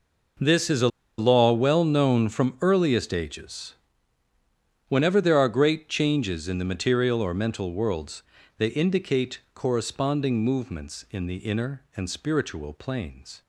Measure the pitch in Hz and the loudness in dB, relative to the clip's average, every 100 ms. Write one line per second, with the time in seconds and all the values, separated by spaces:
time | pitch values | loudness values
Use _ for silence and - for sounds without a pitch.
0 | _ _ _ - 135 165 165 139 120 _ | _ _ _ -2 2 2 2 2 0 _
1 | _ - 110 123 117 117 135 160 170 147 | _ 0 4 6 6 4 2 2 2 2
2 | 139 120 110 - 131 123 180 190 165 117 | 4 4 2 0 -2 0 0 2 2 0
3 | - 90 78 - - - - _ _ _ | 0 -4 -6 -10 -16 -16 -16 _ _ _
4 | _ _ _ _ _ _ _ _ _ 135 | _ _ _ _ _ _ _ _ _ 2
5 | 160 202 170 151 131 117 147 156 - - | 4 2 4 4 4 4 2 2 -6 -2
6 | 151 147 104 82 80 92 90 92 127 123 | 0 0 -2 -4 -4 -4 -4 -2 0 2
7 | 123 117 95 87 113 104 92 87 113 82 | 2 0 -2 -2 -4 -4 -6 -2 -2 -4
8 | 76 - _ _ - _ 110 143 180 180 | -6 -16 _ _ -20 _ -4 0 0 -2
9 | - 135 127 - _ - 131 120 110 - | -2 -2 -2 -10 _ -6 -2 -2 -4 -4
10 | 139 147 135 117 113 131 113 82 73 - | -2 -2 -2 0 0 -2 -4 -10 -12 -16
11 | - 98 90 92 107 107 123 135 _ - | -12 -8 -6 -6 -4 -4 -4 -10 _ -10
12 | 92 - 147 156 - 82 73 - - 131 | -8 -8 -4 -4 -4 -10 -12 -10 -8 -8
13 | 82 65 - - | -8 -12 -20 -20